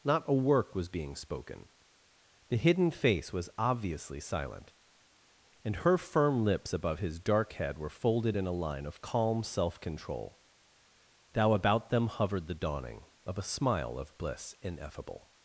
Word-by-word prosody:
Not 150 Hz, +2 st, +3 dB
a 140 Hz, -, +4 dB
work 135 Hz, -3 st, +4 dB
was 90 Hz, -3 st, -3 dB
being 75 Hz, -6 st, -6 dB
spoken. -, -, -9 dB, 0.8 s
The 120 Hz, -, +2 dB
hidden 170 Hz, +5 st, +5 dB
face 105 Hz, -, +2 dB
was 90 Hz, -1 st, -4 dB
obviously 110 Hz, -, -1 dB
silent; -, -, -6 dB, 0.9 s
and 105 Hz, -3 st, -3 dB
her 180 Hz, +2 st, +6 dB
firm 150 Hz, -8 st, +3 dB
lips 100 Hz, -5 st, +1 dB
above 85 Hz, -1 st, -1 dB
his 85 Hz, -5 st, -4 dB
dark 105 Hz, +4 st, +2 dB
head 70 Hz, 0 st, -4 dB
were 75 Hz, -1 st, -6 dB
folded 115 Hz, 0 st, +1 dB
in 95 Hz, -2 st, 0 dB
a -, -, -2 dB
line 75 Hz, -5 st, -4 dB
of 75 Hz, -, -11 dB
calm 115 Hz, -1 st, +1 dB
self 110 Hz, -6 st, -1 dB
control; 80 Hz, -3 st, -8 dB, 0.9 s
thou 110 Hz, 0 st, +5 dB
about 105 Hz, +2 st, +3 dB
them 120 Hz, -1 st, +3 dB
hovered 100 Hz, -6 st, -1 dB
the 90 Hz, -, -4 dB
dawning 75 Hz, -6 st, -6 dB, 0.2 s
of -, -, -7 dB
a -, -, -2 dB
smile -, -, 0 dB
of 70 Hz, -, -10 dB
bliss -, -, -6 dB
ineffable. -, -, -10 dB
105 Hz, 160 wpm, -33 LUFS, 85-120 Hz, 0.9 s, her